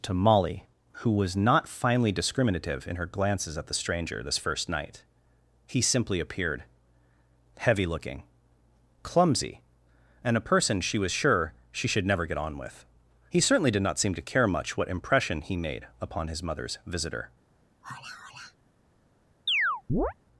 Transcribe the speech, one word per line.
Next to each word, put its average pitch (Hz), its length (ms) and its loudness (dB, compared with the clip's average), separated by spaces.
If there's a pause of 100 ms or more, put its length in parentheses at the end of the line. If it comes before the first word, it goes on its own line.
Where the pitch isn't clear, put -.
To 101 120 -4
Molly, 95 500 4 (260)
who - 200 -2
was 98 260 2
not 117 300 4
finely 120 440 0
discriminative 85 760 -2
in 90 80 -6
her 90 100 -4
glances 95 500 -2
at 76 120 -8
the - 80 -6
stranger 82 480 -4
this 71 160 -4
first - 280 -4
night, - 360 -6 (640)
he 135 120 -2
simply 107 400 0
appeared 78 440 -4 (960)
"heavy 101 280 2
looking, 78 380 -6 (760)
clumsy," 143 580 2 (640)
and 117 140 2
"a 107 80 -2
person 175 340 2
she - 180 -2
was 95 140 0
sure 92 400 2 (180)
she - 160 -6
should 104 200 0
never 92 180 2
get 80 140 -4
on 76 180 -4
with." 62 300 -12 (420)
He 175 140 2
certainly 185 280 4
did 101 120 2
not 92 180 0
seem 98 140 2
to - 80 -6
care 127 260 2
much 82 300 -2
what 98 100 0
impression 90 540 0
he 92 160 -4
made 78 280 -6 (140)
upon 82 280 -6
his 80 140 -8
mother's 78 440 -6
visitor. 80 440 -6 (3000)